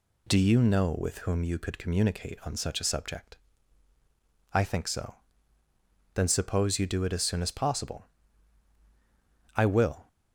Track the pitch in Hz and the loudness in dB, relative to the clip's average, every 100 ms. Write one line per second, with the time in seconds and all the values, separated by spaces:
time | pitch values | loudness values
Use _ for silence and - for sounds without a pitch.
0 | _ _ - 98 95 117 117 98 92 78 | _ _ 2 4 6 6 6 4 2 0
1 | 87 - - 85 85 85 - - 90 87 | -4 -4 -4 -2 -2 -4 -6 -8 -2 2
2 | 107 90 - - - - - - - - | 2 0 -10 -10 -10 -6 -6 -4 -4 -4
3 | - - _ - _ _ _ _ _ _ | -6 -12 _ -20 _ _ _ _ _ _
4 | _ _ _ _ _ 95 101 90 - - | _ _ _ _ _ -2 0 -2 -4 -8
5 | - - _ _ _ _ _ _ _ _ | -10 -16 _ _ _ _ _ _ _ _
6 | _ - 92 - - 98 101 98 95 92 | _ -2 0 0 0 0 0 0 -2 -2
7 | 92 87 - 87 87 - 143 - - - | -2 -2 -2 -2 -4 -2 -4 -2 -8 -12
8 | - _ _ _ _ _ _ _ _ _ | -16 _ _ _ _ _ _ _ _ _
9 | _ _ _ _ _ - 110 104 104 - | _ _ _ _ _ 0 2 4 2 -2
10 | - _ _ | -18 _ _